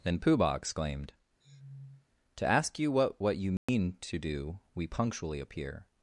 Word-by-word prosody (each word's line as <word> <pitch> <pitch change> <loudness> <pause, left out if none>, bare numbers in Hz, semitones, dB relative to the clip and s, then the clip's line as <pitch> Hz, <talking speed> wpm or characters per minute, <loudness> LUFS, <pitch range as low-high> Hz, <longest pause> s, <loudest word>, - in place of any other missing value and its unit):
Then 85 -1 +1
Pooh 160 -1 +6
Bah 75 - +4
exclaimed: 70 0 -4 1.2
To - - -3
ask 155 - +4
you 150 -1 +2
what 135 -5 +3
what 105 0 +2
you 95 -1 -1
mean 95 -2 +1
to 85 - -5
do 75 +3 -5
we 85 -2 -4
punctually 85 -8 -2
appear. 70 0 -9
90 Hz, 160 wpm, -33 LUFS, 75-115 Hz, 1.2 s, Pooh